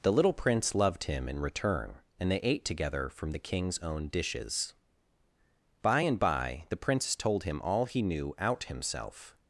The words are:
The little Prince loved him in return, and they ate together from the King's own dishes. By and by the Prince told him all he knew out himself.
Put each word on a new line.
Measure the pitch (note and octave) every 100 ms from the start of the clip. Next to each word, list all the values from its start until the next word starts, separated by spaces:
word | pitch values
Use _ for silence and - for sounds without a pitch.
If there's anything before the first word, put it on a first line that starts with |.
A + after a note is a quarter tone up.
The | G2
little | A2+ F#3
Prince | F3+ C3 A#2 -
loved | G2 G2+ F2
him | - C#2+ B1+
in | C#2+
return, | C#2+ - G#2+ D#2+ G#1 G#1 _ _
and | F#2
they | F#2+
ate | A#2+ D3
together | - E2 D2+ C#2 C2
from | - D#2
the | D2+
King's | - F#2 F#2 -
own | E2+ D#2 D2+
dishes. | F2+ D#2+ A#1+ A1 - - - _ _ _ _ _ _ _ _ _ _
By | G#2+ C3+
and | E3 A2
by | G2 C#2 B1+ B1+ -
the | F2+
Prince | - C3+ - -
told | A2+ G2+
him | F#2 D2+
all | - G#2 B2
he | B2+
knew | G2+ D#2 C#2+ -
out | G2+ B2
himself. | - - - B1+ A1 - - _